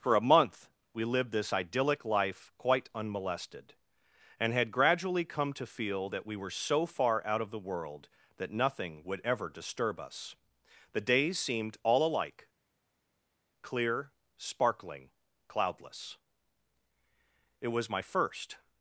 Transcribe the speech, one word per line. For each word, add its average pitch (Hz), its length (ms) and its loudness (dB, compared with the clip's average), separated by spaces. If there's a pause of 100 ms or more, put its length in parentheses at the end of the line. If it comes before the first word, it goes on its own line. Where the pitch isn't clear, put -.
For 120 140 4
a 104 60 8
month 135 500 4 (240)
we 113 100 0
lived 123 260 0
this 107 220 0
idyllic 123 500 0
life 101 540 0
quite 131 380 2
unmolested, 95 800 -6 (640)
and 113 120 2
had 120 200 0
gradually 170 520 2
come 143 300 -2
to 127 140 -8
feel 98 420 -2
that 98 180 -4
we 107 120 -6
were 95 140 -6
so 156 360 0
far 117 400 2
out 107 140 0
of 101 100 -4
the 110 80 -8
world 82 480 -8 (300)
that 95 160 -6
nothing 95 520 -4
would 92 200 -6
ever 117 240 0
disturb 92 500 -6
us. - 360 -12 (580)
The 107 80 -2
days 131 380 2
seemed 110 440 -4
all 131 240 4
alike, 98 400 -4 (1120)
clear, 123 500 -2 (280)
sparkling, 80 720 -2 (380)
cloudless. - 680 -4 (1400)
It 123 80 -6
was 117 240 -2
my 95 100 0
first - 560 -4 (240)